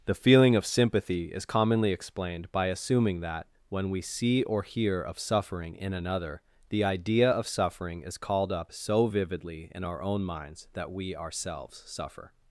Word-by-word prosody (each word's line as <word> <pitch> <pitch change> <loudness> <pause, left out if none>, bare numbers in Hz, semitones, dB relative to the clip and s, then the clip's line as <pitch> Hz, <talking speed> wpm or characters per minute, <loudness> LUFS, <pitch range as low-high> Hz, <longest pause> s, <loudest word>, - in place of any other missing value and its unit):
The - - 0
feeling 130 -1 +9
of 100 - +2
sympathy 105 -7 +2
is 95 +4 -8
commonly 110 -1 +3
explained 90 -1 -7
by 95 -1 +1
assuming 100 +1 +1
that, 80 -1 -6 0.2
when 95 0 -3
we 95 -1 -3
see 120 +7 +1
or 105 -2 -1
hear 100 -2 -1
of - - -8
suffering 85 -2 -2
in 95 0 -6
another, 90 -4 -5 0.3
the 105 0 +1
idea 105 +6 +3
of 115 -2 +2
suffering 85 -1 -3
is 90 -1 -9
called 95 +2 -1
up 85 -2 -5
so 110 +2 +2
vividly 90 -6 -4
in 90 - -8
our 85 0 -6
own 100 +1 -1
minds 80 -3 -9
that - - -7
we 95 0 -7
ourselves - - -8
suffer. - - -11
95 Hz, 175 wpm, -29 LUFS, 85-105 Hz, 0.3 s, feeling